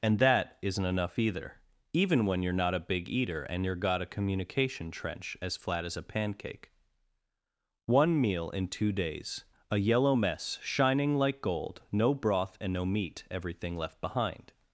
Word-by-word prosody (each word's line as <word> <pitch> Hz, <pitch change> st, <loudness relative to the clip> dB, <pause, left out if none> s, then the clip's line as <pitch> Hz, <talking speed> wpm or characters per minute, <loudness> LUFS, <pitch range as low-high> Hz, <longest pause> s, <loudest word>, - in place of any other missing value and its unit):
"And 110 Hz, -1 st, +4 dB
that 130 Hz, -1 st, +5 dB
isn't 95 Hz, -1 st, -1 dB
enough 90 Hz, 0 st, -1 dB
either, 110 Hz, -5 st, -2 dB, 0.3 s
even 165 Hz, -, +4 dB
when 95 Hz, -2 st, +1 dB
you're 90 Hz, 0 st, -1 dB
not 90 Hz, 0 st, +2 dB
a 90 Hz, -, +1 dB
big 90 Hz, +1 st, -3 dB
eater 125 Hz, 0 st, -1 dB
and 90 Hz, +1 st, -4 dB
you're 95 Hz, 0 st, -1 dB
got 90 Hz, 0 st, +1 dB
a -, -, -3 dB
communication 100 Hz, +1 st, -2 dB
trench 80 Hz, -, -7 dB
as 95 Hz, -1 st, -3 dB
flat 85 Hz, -2 st, -3 dB
as 85 Hz, -, -5 dB
a -, -, -6 dB
pancake." 105 Hz, -2 st, -6 dB, 1.1 s
"One 145 Hz, +6 st, +5 dB
meal 90 Hz, -8 st, 0 dB
in 95 Hz, -2 st, -3 dB
two 105 Hz, +3 st, 0 dB
days 90 Hz, -6 st, -4 dB, 0.3 s
a 105 Hz, -, +3 dB
yellow 120 Hz, +7 st, +5 dB
mess, 105 Hz, -9 st, 0 dB
shining 140 Hz, +2 st, +3 dB
like 135 Hz, 0 st, +1 dB
gold, -, -, -3 dB
no 110 Hz, +6 st, +4 dB
broth 100 Hz, -8 st, 0 dB
and 95 Hz, -3 st, -3 dB
no 90 Hz, 0 st, -2 dB
meat 95 Hz, -3 st, -2 dB
everything 85 Hz, 0 st, -5 dB
left 80 Hz, -1 st, -6 dB
behind." -, -, -3 dB
100 Hz, 170 wpm, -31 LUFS, 90-120 Hz, 1.1 s, that